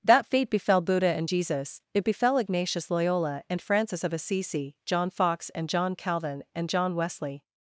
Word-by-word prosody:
That 235 +4 +8
fate 260 -2 +2
befell 200 -3 +4
Buddha 185 +1 +3
and 165 -1 -1
Jesus, 160 -6 -2
it 200 - +2
befell 245 +5 +3
Ignatius 180 -6 -1
Loyola 170 -4 0
and 180 0 -2
Francis 205 -2 0
of 175 -2 -1
Assisi, 160 -4 -3
John 175 0 +1
Fox 175 -3 0
and 160 -2 -5
John 185 +1 +1
Calvin 165 -6 -3
and 170 0 -4
John 180 0 +1
Wesley. 150 -4 -4
180 Hz, 170 wpm, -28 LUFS, 165-190 Hz, -, That